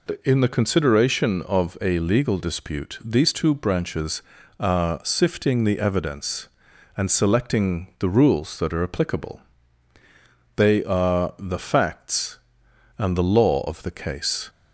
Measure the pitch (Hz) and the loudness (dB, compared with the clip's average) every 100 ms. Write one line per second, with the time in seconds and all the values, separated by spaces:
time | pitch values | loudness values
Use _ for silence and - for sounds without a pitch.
0 | - - - 135 127 - 113 170 147 107 | -8 -4 0 2 2 2 0 2 4 4
1 | 127 - 131 92 - 95 87 - 98 87 | 4 2 0 -2 0 0 0 -2 0 0
2 | 82 113 143 95 85 - - 73 67 - | 2 2 2 -2 -2 -6 -6 -8 -8 -12
3 | 117 117 160 - 160 143 104 90 87 82 | -2 0 0 0 0 0 0 0 -2 -4
4 | 78 - _ - - _ 98 90 85 82 | -4 -6 _ -20 -20 _ 0 2 0 -2
5 | - - 175 - 147 123 107 104 104 95 | -6 0 0 0 -2 0 0 0 0 0
6 | 76 71 - - - _ _ _ _ - | -4 -8 -10 -10 -14 _ _ _ _ -4
7 | 98 - 104 117 - 113 95 87 90 _ | -2 2 2 2 0 0 0 -2 -8 _
8 | 92 101 143 80 - - 82 85 90 - | 0 4 4 2 -4 -6 -4 -2 -4 -2
9 | 160 87 - - _ _ _ _ _ _ | -4 -4 -6 -14 _ _ _ _ _ _
10 | _ _ _ _ _ - 104 107 - 92 | _ _ _ _ _ 2 4 4 0 0
11 | 90 90 90 - 95 90 - 143 87 - | 2 2 -2 -6 -8 -8 0 0 0 -4
12 | - - - - _ _ _ _ _ - | -8 -8 -8 -14 _ _ _ _ _ -4
13 | 95 90 90 107 101 69 - 82 95 - | -2 0 2 4 4 0 -4 -8 -12 -10
14 | - 69 - - - _ _ | -10 -6 -6 -8 -12 _ _